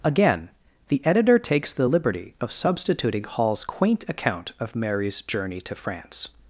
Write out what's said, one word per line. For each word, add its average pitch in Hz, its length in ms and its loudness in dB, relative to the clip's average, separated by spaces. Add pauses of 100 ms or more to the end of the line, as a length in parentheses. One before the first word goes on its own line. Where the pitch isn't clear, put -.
Again 143 460 2 (380)
the 139 180 0
editor 220 320 6
takes 147 360 0
the 135 120 2
liberty 123 580 0
of 120 120 -4
substituting 165 720 0
Hall's 110 400 0
quaint - 480 0
account - 500 -6
of 113 160 -6
Mary's 101 460 -2
journey 95 400 -6
to - 140 -8
France. - 520 -6 (220)